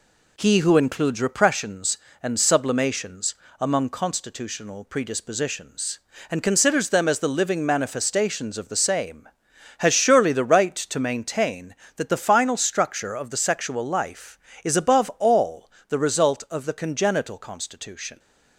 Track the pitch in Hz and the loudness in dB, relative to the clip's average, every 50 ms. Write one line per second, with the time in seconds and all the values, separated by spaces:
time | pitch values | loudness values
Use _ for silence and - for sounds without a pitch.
0 | _ _ _ _ _ _ _ - - 208 208 190 156 170 170 156 139 127 - - | _ _ _ _ _ _ _ 0 2 4 4 6 6 6 6 6 4 2 0 0
1 | 151 143 123 107 123 127 _ - 208 190 - - - 107 95 92 95 - - _ | -2 -2 0 0 -4 -4 _ 4 2 4 4 0 -8 -8 -12 -6 -4 -4 -4 _
2 | _ - _ _ - 123 120 107 - - 160 147 131 131 123 127 131 135 127 - | _ -20 _ _ -6 -4 -2 0 2 4 4 4 4 2 0 2 0 0 -2 -6
3 | - 98 92 92 104 - - _ _ - - _ 131 139 143 139 135 123 - - | -10 -12 -12 -8 -8 -8 -8 _ _ -20 -8 _ -2 0 0 0 0 -2 -4 -6
4 | 185 180 - - - 120 - - 120 110 - - 110 104 98 101 101 _ - 143 | -6 -4 -4 -8 -10 -10 -12 -10 -10 -10 -10 -12 -12 -12 -14 -14 -16 _ -8 -8
5 | 127 104 110 - _ - 110 104 147 131 - - 85 69 _ - - - - - | -6 -6 -8 -8 _ -8 -6 -4 -4 -4 -6 -10 -12 -18 _ -10 -8 -8 -10 -12
6 | _ _ _ - - - 170 165 - 196 196 - - 277 302 285 208 - - 180 | _ _ _ -20 -12 -6 -6 -2 -2 0 2 4 2 4 2 2 0 2 2 2
7 | 170 160 147 - - 147 135 156 190 180 190 165 151 147 147 143 135 - - 127 | 2 2 0 0 0 -2 0 0 -2 -2 -2 -2 0 0 0 0 -2 -4 -4 -4
8 | - - - 196 214 196 - - 127 110 98 107 95 - 104 - - - 196 170 | -4 -2 0 0 -2 0 -4 -6 -8 -8 -8 -10 -10 -6 -2 -2 0 0 0 -2
9 | 113 82 80 76 _ - _ _ _ _ _ _ - - - _ - 165 - - | -4 -8 -12 -18 _ -20 _ _ _ _ _ _ -20 -20 -8 _ 2 2 2 4
10 | - - 185 214 214 170 135 131 127 117 156 185 196 170 - - - _ - 139 | 4 6 6 6 6 4 2 0 4 6 6 6 6 2 -2 -8 -10 _ -4 -4
11 | 127 123 123 120 110 - - 220 220 151 98 90 90 92 - _ - - _ - | -2 -2 -4 -6 -6 -6 -2 -2 -2 -2 -2 -10 -16 -20 -20 _ -20 -20 _ -8
12 | 160 - 175 - - - 208 233 254 254 247 - - - - - 175 - - - | -2 -2 -2 -2 4 4 4 4 4 0 -2 -2 -2 -2 0 0 0 0 -2 -8
13 | - 98 107 127 143 120 131 - - - 170 - - - 131 117 117 135 175 185 | -8 -8 -8 -8 -10 -8 -6 -4 -2 -2 -2 -2 -4 -6 -4 -4 -4 -2 -2 -4
14 | 113 85 90 - - - - _ _ - - - _ 165 143 180 165 - 262 269 | -4 -4 -10 -18 -20 -20 -20 _ _ -20 -20 -8 _ 0 0 2 4 4 4 4
15 | 233 - - _ 202 226 240 196 110 82 80 - _ _ _ _ _ _ 151 139 | 2 0 -4 _ 2 4 4 4 2 0 -4 -16 _ _ _ _ _ _ -2 0
16 | 151 147 131 160 165 143 139 - - _ 165 151 131 151 151 - 165 160 147 - | 0 0 4 4 2 2 2 -2 -10 _ -8 -6 -6 -6 -8 -6 -6 -6 -2 0
17 | 190 202 196 160 127 - 101 90 - - 98 85 - - - _ - - 90 - | 0 0 0 0 -4 -4 -12 -14 -14 -16 -12 -12 -12 -12 -12 _ -16 -16 -14 -14
18 | - - 87 85 _ _ _ _ _ _ _ | -14 -14 -14 _ _ _ _ _ _ _ _